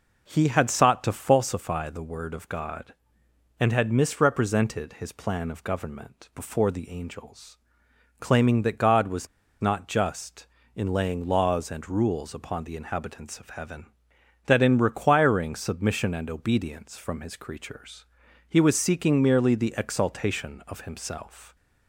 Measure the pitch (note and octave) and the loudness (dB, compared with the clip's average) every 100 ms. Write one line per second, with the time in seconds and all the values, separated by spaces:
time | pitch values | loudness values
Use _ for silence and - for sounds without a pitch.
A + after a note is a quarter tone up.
0 | _ _ _ D#3 D#3 C#3 A#2+ - B2+ A#2+ | _ _ _ 0 2 4 2 4 4 4
1 | - - - C3+ B2 F2+ - E2 D#2 E2 | -2 -4 4 4 4 -6 -4 -4 -6 -10
2 | D#2+ E2 E2 D#2+ - E2 D#2 D#2+ - _ | -10 -8 -8 -10 -10 -8 -8 -10 -16 _
3 | _ _ _ _ _ _ A#2 B2 A2 A#2 | _ _ _ _ _ _ 0 2 2 2
4 | D3+ - C#3+ C3+ G#2+ G#2+ A2 - D2+ - | 2 4 2 2 0 2 0 -2 -12 -12
5 | - - - F#2 E2 D#2+ - F#2 D#2+ C#2+ | -14 -8 -4 -4 -4 -8 -6 -6 -6 -12
6 | - _ - - - - G#2 F2+ - F2+ | -16 _ -18 -16 -6 0 0 0 -8 -10
7 | F2 - - - - _ _ _ _ _ | -10 -12 -18 -20 -20 _ _ _ _ _
8 | _ _ - A#2+ B2 A#2 A2 G2+ A2 A2+ | _ _ 0 4 4 2 0 2 4 4
9 | G2 F2+ - _ _ _ G#2 G2+ F2 A2 | 2 -4 -8 _ _ _ 0 0 -2 0
10 | F#2 - - - - _ _ - G2 F#2+ | 0 -4 -16 -20 -20 _ _ -6 -2 0
11 | F#2 F2 E2+ F#2 F#2 F2 E2 D#2+ E2 F#2+ | 0 -4 0 2 2 0 -4 -12 -4 0
12 | A#2 E2 D2 D#2 - F2 E2 D#2+ - F2+ | 0 0 -8 -14 -8 -8 -8 -12 -8 -8
13 | D#2 - D2+ - - - D#2+ D2+ E2+ _ | -8 -14 -16 -16 -16 -14 -14 -14 -18 _
14 | _ _ _ _ - B2+ B2+ B2+ A#2 - | _ _ _ _ 2 4 6 6 2 2
15 | - D3 D3+ G2+ D#2+ D#2 - F2 G#2 - | 2 6 6 4 -2 -6 -6 -2 -2 0
16 | G2 E2+ D#2+ D#2 - A#2 E2+ D2+ - - | -4 -4 -6 -6 0 0 -2 -12 -18 -14
17 | - D#2+ E2 - - D#2 - - - - | -10 -8 -10 -14 -14 -12 -14 -18 -18 -20
18 | _ _ _ _ _ D#3+ D#3 - - F3 | _ _ _ _ _ 4 4 2 0 0
19 | D#3+ C#3+ C3+ C3 B2 A#2 A2+ - - - | 2 4 4 4 4 2 0 -2 -4 -2
20 | F#2+ - G#2 F#2 C#2+ C#2+ - - - D#2+ | -2 0 -4 -4 -10 -16 -14 -12 -12 -12
21 | - D#2 - - - _ _ _ | -10 -12 -14 -20 -20 _ _ _